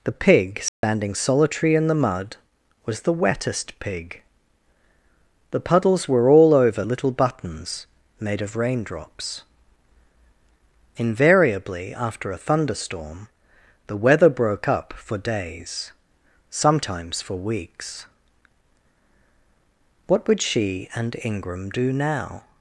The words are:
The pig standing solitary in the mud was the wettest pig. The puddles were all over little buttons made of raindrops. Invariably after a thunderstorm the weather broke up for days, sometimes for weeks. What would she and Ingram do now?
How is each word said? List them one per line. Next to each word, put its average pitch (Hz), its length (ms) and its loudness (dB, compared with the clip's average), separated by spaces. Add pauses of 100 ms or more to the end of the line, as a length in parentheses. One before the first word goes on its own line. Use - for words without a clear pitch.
The 127 80 -2
pig 104 520 2
standing 107 500 -2
solitary 151 640 2
in 156 100 2
the 160 100 2
mud 101 420 -2 (480)
was 110 160 -6
the 170 100 0
wettest - 680 -2
pig. 87 420 -10 (1300)
The 131 100 -2
puddles 180 480 2
were 123 220 4
all 156 240 10
over 113 320 4
little 123 260 -2
buttons 90 760 -6 (320)
made 104 240 -6
of 104 120 -10
raindrops. 113 880 -6 (1600)
Invariably 113 1000 2
after 113 360 -8
a 92 60 -8
thunderstorm 104 920 -4 (580)
the 104 100 -8
weather 147 320 6
broke 113 380 0
up 110 280 -2
for - 220 -8
days, 98 760 -8 (580)
sometimes 95 720 -2
for 95 160 -6
weeks. 98 680 -8 (2000)
What 190 220 2
would 214 160 2
she 95 500 -2
and 117 300 -4
Ingram 98 480 -6
do 127 200 -2
now? 135 520 -4 (180)